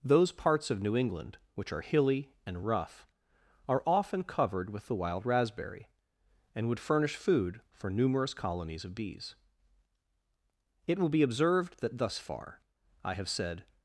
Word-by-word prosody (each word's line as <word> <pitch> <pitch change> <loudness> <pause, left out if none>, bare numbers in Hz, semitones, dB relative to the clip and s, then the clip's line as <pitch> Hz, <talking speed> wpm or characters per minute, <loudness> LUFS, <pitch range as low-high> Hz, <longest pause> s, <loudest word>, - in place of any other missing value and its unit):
Those 155 +7 +7
parts 155 -2 +2
of 110 -7 -1
New 105 +3 +1
England, 115 -10 -2 0.2
which - - -7
are - - -4
hilly 135 -2 +2
and 90 +1 -8
rough, 110 0 -2 0.6
are 130 +1 +3
often 195 +3 +2
covered 105 - -1
with 105 0 -9
the 120 - -2
wild 90 0 -3
raspberry, 125 -3 0 0.7
and 115 +1 -2
would 120 - -1
furnish 150 -1 +2
food 90 +4 +2
for 100 - -7
numerous 130 +5 +2
colonies 85 -8 -5
of 90 -1 -10
bees. 105 -3 -8 1.5
It 170 +2 +1
will 175 -3 +3
be 155 0 +4
observed 170 +8 +3
that 120 0 -3
thus 115 -5 -1
far, - - -11 0.4
I 95 - -3
have 95 0 -6
said 85 -1 -3
125 Hz, 155 wpm, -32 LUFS, 100-150 Hz, 1.5 s, Those